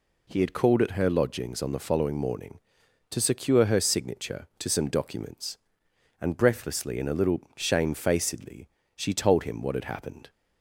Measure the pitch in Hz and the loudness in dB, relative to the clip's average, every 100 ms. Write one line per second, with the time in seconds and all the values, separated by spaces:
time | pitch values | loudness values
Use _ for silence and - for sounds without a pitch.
0 | _ _ _ 98 92 - 123 120 117 90 | _ _ _ -2 -2 2 4 4 2 2
1 | 92 85 65 - 62 62 69 67 - 80 | 2 2 0 -2 -8 -6 -4 -4 -2 0
2 | 73 73 65 55 - - _ _ _ _ | 0 -2 -4 -4 -10 -18 _ _ _ _
3 | _ - - 123 - 127 107 104 - - | _ -2 -2 -2 4 4 6 4 2 -2
4 | 62 - - - - _ 90 87 73 78 | -4 -10 -10 -10 -12 _ -2 0 2 0
5 | - 60 50 50 - - _ _ _ _ | -2 -8 -10 -10 -14 -14 _ _ _ _
6 | _ _ 85 82 120 113 78 - - 60 | _ _ -4 4 4 4 -6 -6 -6 -4
7 | 69 78 92 85 - - - 87 80 76 | -2 2 2 0 -4 -6 0 2 2 0
8 | 90 85 - - - - - _ _ - | 2 2 0 -6 -14 -18 -20 _ _ -8
9 | - 101 107 87 - 57 64 65 - - | -4 2 4 4 2 -6 -4 -4 -6 -10
10 | - - - _ _ _ | -10 -16 -20 _ _ _